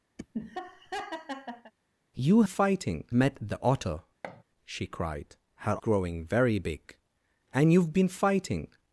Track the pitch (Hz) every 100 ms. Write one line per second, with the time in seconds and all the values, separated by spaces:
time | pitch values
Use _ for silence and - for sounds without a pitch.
0 | _ - - 226 - - 359 - _ 392
1 | - 330 302 269 254 233 226 _ _ _
2 | _ - 135 220 202 - 196 190 - 80
3 | - 120 135 135 107 - 117 135 95 80
4 | _ _ - - _ _ - - 90 -
5 | 85 76 78 - _ _ 104 104 117 101
6 | 90 82 82 117 127 104 85 76 - -
7 | _ _ _ _ _ 131 156 175 170 190
8 | 185 - 202 196 - 85 - _ _